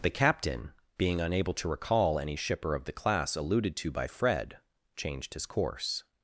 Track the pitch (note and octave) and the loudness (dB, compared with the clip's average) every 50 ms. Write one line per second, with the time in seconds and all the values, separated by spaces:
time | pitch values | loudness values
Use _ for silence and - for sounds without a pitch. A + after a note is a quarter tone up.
0 | - F2 - - C3+ D3 D#3 - - D#2+ C2 A#1 G1+ - - _ _ _ _ - | 2 0 2 6 4 4 4 4 -2 -2 -2 -2 -6 -10 -14 _ _ _ _ 0
1 | F#2 F2+ F2+ E2+ E2 E2+ F2+ F#2+ F#2 F2+ E2+ - - E2+ D2+ - - - A2+ E2+ | 2 2 4 2 2 2 2 2 2 0 -2 -2 -2 -2 -2 -2 0 2 4 4
2 | E2+ E2 D2+ D2+ C#2+ D2+ D2 D2+ - - F2 - - D#2 D2 C#2 C2+ - - - | 4 4 4 2 0 -2 -4 -4 -2 -2 -4 -2 0 -2 -2 -2 -2 -8 -10 -2
3 | - G#2+ G#2 F2+ D2 - - D#2+ D2+ D#2 G2 A#2+ G#2+ F#2+ D#2 - - D#2+ C2+ - | 0 0 0 2 0 -2 -2 -4 0 2 2 2 2 0 -2 -2 -6 -4 -2 -2
4 | B1+ - - - B2 B2 G#2 C2 G#1 - - - _ _ _ _ _ _ _ - | -4 -6 -2 0 2 2 2 2 -2 -6 -12 -20 _ _ _ _ _ _ _ -6
5 | - D#2 C#2 C2+ C2+ - - - - - - G#2+ F2 A#1+ - - - - - - | -6 -4 -4 -6 -8 -8 -8 -10 -10 -4 -2 0 0 0 -2 -4 -6 -6 -6 -6
6 | - _ _ _ | -10 _ _ _